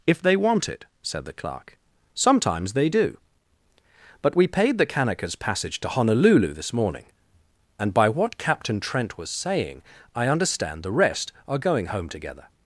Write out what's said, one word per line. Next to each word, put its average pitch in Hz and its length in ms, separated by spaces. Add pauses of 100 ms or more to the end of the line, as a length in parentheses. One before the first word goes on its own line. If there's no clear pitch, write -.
"If 165 140
they 185 140
want 208 340
it," - 160 (160)
said 73 240
the 78 80
clerk; - 440 (360)
"sometimes 98 600
they 139 160
do. 180 280 (1040)
But - 140
we 180 120
paid 226 300
the 175 80
Kanaka's 123 500
passage - 440
to - 100
Honolulu 117 640
this 80 200
morning; 98 320 (760)
and 104 140
by 107 160
what 170 280
Captain 123 420
Trent 117 380
was 82 120
saying, 101 520 (320)
I 120 140
understand 104 560
the 92 80
rest 139 400 (160)
are 139 100
going 135 300
home 107 220
together." 78 380 (180)